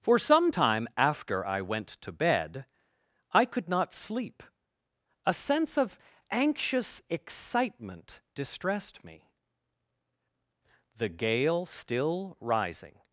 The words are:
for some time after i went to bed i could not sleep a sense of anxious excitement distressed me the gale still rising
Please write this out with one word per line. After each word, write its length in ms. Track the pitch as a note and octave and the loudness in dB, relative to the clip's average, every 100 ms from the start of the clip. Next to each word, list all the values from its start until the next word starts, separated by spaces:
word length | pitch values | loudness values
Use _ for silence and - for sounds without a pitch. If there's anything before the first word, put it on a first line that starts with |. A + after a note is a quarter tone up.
for 160 | - A#3 | 4 4
some 340 | - D4+ F4 | 8 6 6
time 380 | F#3 B2+ A2 A#2 - | 4 4 4 0 2
after 480 | C#3 D3 - F#2+ | 2 2 -2 -2
i 160 | F#2+ G2 | 0 -2
went 280 | F#2 G#2+ G2+ - | -2 -4 -6 -12
to 100 | - | -14
bed 520 | D#2+ E3 G2+ D#2 G#2+ - _ _ _ _ _ _ | -2 2 2 0 -10 -14 _ _ _ _ _ _
i 120 | G3+ | 2
could 220 | B3+ B3 E3 | 2 -2 -2
not 260 | F3+ F3+ | 0 -2
sleep 500 | - - A3+ A3+ _ - _ _ _ _ _ _ _ | -6 -8 -6 -8 _ -20 _ _ _ _ _ _ _
a 80 | - | -2
sense 440 | E3+ - D4 D#4+ - | -2 0 0 2 0
of 220 | A3 - - _ _ | 0 -4 -20 _ _
anxious 720 | A#3+ D4 D4 - B3+ - - _ | 0 0 0 -2 -2 -4 -12 _
excitement 1120 | E3+ - - - A#3+ B3+ - G#2 F2 - - _ | -8 -6 -14 -4 -2 -2 -4 -12 -12 -18 -20 _
distressed 720 | - C#3 - - G#3 - - | -8 -8 -4 -4 -4 -6 -20
me 300 | F2 E2 _ _ _ _ _ _ _ _ _ _ _ _ _ _ _ _ _ | -20 -20 _ _ _ _ _ _ _ _ _ _ _ _ _ _ _ _ _
the 140 | - A2 | -4 -4
gale 560 | E2+ G#2+ A#2 D3 E3+ | 0 0 2 2 0
still 720 | F3+ - - A#2+ D3+ F3+ F#3+ - | -4 -12 -4 -2 0 -2 -6 -10
rising 600 | A2+ A2+ F#2 E2 D2 - _ | -2 0 0 -6 -18 -20 _